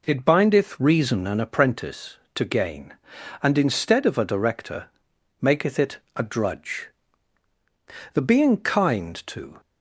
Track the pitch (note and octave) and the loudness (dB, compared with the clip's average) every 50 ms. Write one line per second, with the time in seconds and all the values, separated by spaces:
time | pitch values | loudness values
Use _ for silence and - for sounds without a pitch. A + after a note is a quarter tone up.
0 | _ - D3 B2+ B2+ - E3 F3+ G#3 G#3+ G3+ G#3 G3 - - - C3 D3 E3 D#3+ | _ -2 -2 0 2 4 4 6 6 6 4 4 2 0 -4 2 4 4 4 4
1 | C#3+ B2 C3 F#2+ F#2 G2 G#2 G#2+ A2+ - - - C#3 C3 A#2 - - D2 - - | 2 0 0 -2 0 -2 -2 -2 -4 -2 2 2 2 2 2 -2 -8 -10 -10 -12
2 | - - - _ _ _ _ - - G2 - A2+ F#2+ E2+ D2+ D2 C#2+ D2+ - _ | -16 -20 -20 _ _ _ _ -6 -6 -2 -2 -2 -2 -2 -6 -12 -16 -20 -20 _
3 | _ - - - - - - - - C#3+ C#3+ D3 C#3+ C#3 - - - - A3 C4+ | _ -20 -20 -18 -16 -16 -10 -2 0 2 2 2 2 0 -2 -4 0 2 2 2
4 | D4 A3+ C#3 B2 G#2+ F2 G#2 G2 G#2 A#2 A2+ - - - - - - _ _ _ | 2 0 0 0 -2 -2 -2 -2 0 -2 -2 -4 -12 -12 -12 -12 -12 _ _ _
5 | _ _ _ _ _ _ _ _ C3 C3+ D3 D3 - D3 - - C#3+ C3+ - - | _ _ _ _ _ _ _ _ 0 0 0 0 -2 -4 -2 -2 -2 -2 -4 -18
6 | _ _ _ - A#2 G#2+ - A#2 G#2+ F#2+ D#2 C2+ _ - - - - - _ _ | _ _ _ -8 -8 -4 -2 -2 -2 -2 -4 -8 _ -12 -12 -12 -12 -16 _ _
7 | _ _ _ _ _ _ _ _ _ _ _ _ _ _ _ _ _ - - - | _ _ _ _ _ _ _ _ _ _ _ _ _ _ _ _ _ -20 -20 -20
8 | - - _ - C3 C3 A#3 C4+ D4+ C#4+ A3+ - - - - G#3 G3 E3 A#2+ G2+ | -20 -4 _ -2 2 4 4 4 6 4 2 2 0 -2 0 2 2 2 0 -2
9 | E2+ E2+ E2 - - - - A2 - - - - _ _ _ _ | -4 -8 -12 -14 -14 -12 -12 -12 -14 -14 -18 -20 _ _ _ _